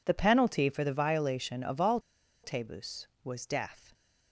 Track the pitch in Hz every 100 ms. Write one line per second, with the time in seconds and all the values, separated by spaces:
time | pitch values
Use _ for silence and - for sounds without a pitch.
0 | - 170 196 240 240 - 139 139 143 135
1 | 147 156 143 131 - 123 127 135 190 233
2 | _ _ _ _ - 131 113 90 - -
3 | - _ 131 123 - 139 104 - - _
4 | _ _ _